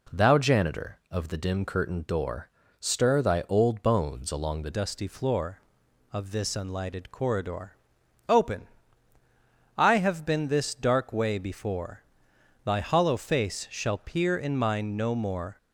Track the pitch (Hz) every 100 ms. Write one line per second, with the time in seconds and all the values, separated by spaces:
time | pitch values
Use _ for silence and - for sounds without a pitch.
0 | - 85 110 143 131 123 85 - - -
1 | _ 90 80 80 90 95 98 95 - 87
2 | 78 82 67 60 - _ _ _ - -
3 | 123 143 113 87 - 101 117 113 113 113
4 | 73 65 65 73 78 76 76 104 98 -
5 | 98 - 131 110 82 98 _ _ _ _
6 | _ 104 98 107 101 107 95 92 92 92
7 | - - 131 104 87 87 95 _ _ _
8 | _ _ - 233 - 92 92 _ _ _
9 | _ _ _ _ _ _ _ - 175 220
10 | 185 165 156 156 147 147 - - 123 131
11 | - 113 110 101 95 - 104 92 85 110
12 | _ _ _ _ _ _ - 101 - 165
13 | 170 123 - 151 101 - - - 120 101
14 | - 170 175 180 143 139 113 107 104 104
15 | 113 120 104 92 87 - _